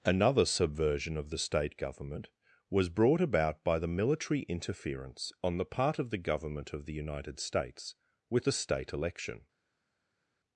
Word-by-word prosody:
Another 95 +3 +6
subversion 75 +1 +1
of 75 -1 -5
the - - -5
State - - 0
government 70 +2 -7 0.4
was 95 -2 +3
brought 115 - +5
about 80 - +2
by 85 -2 +3
the 85 +1 -2
military 140 - +1
interference 65 -6 -6
on 90 -1 +1
the 95 - 0
part 150 +5 +1
of 140 -6 -1
the 110 - -2
Government 75 -4 -4
of 75 -1 -7
the 80 - -8
United 75 -2 -7
States 60 - -3 0.3
with 120 +1 +1
the 140 - +4
State - - -1
election. - - -4
85 Hz, 155 wpm, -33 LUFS, 75-105 Hz, 0.4 s, Another